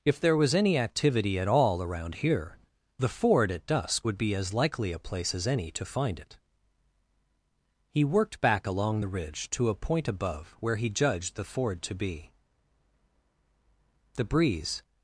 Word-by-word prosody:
If 145 -1 +3
there 165 -1 +5
was 150 0 +4
any 190 -4 +5
activity 115 -4 +1
at 95 +1 -2
all 115 -8 +4
around 85 -2 -7
here, - - -1 0.4
the - - +1
ford - - +4
at - - -8
dusk - - 0
would 110 -3 -1
be 105 -1 0
as 95 +1 -3
likely 120 - 0
a 80 - -8
place 90 +1 -3
as 90 - -3
any 120 -12 -1
to - - -5
find - - -3
it. - - -19 1.5
He 150 -1 +3
worked 210 +9 +1
back 100 -2 +3
along 105 +3 -1
the 105 - -2
ridge 75 -8 -6
to 120 -2 +1
a 110 - +1
point 160 - -2
above 90 -5 -5
where 115 0 -1
he 120 +2 -1
judged 100 -7 0
the 105 - -5
ford 110 -6 -3
to 105 - -5
be. 90 -5 -7 1.8
The 125 - -1
breeze 135 - +1
105 Hz, 170 wpm, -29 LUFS, 90-135 Hz, 1.8 s, there